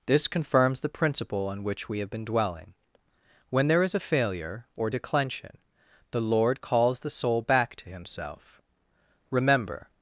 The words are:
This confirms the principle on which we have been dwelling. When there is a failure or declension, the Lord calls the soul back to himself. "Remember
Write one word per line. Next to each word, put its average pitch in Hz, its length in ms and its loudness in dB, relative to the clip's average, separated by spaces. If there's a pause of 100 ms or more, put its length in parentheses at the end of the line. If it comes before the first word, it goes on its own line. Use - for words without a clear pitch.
This 143 200 4
confirms 131 520 2
the - 100 -6
principle 107 580 -2
on 98 160 -6
which 101 240 -4
we 104 120 -4
have 104 100 -6
been 110 160 -8
dwelling. 92 480 -2 (760)
When 135 180 2
there 165 160 4
is 185 100 -2
a 202 60 -2
failure 101 680 -2 (100)
or 110 140 -2
declension, 127 720 -2 (540)
the 120 100 0
Lord 113 400 2
calls 123 400 2
the 147 100 -6
soul 117 300 0
back 123 360 2
to - 120 -16
himself. 85 720 -10 (680)
"Remember 127 580 0 (120)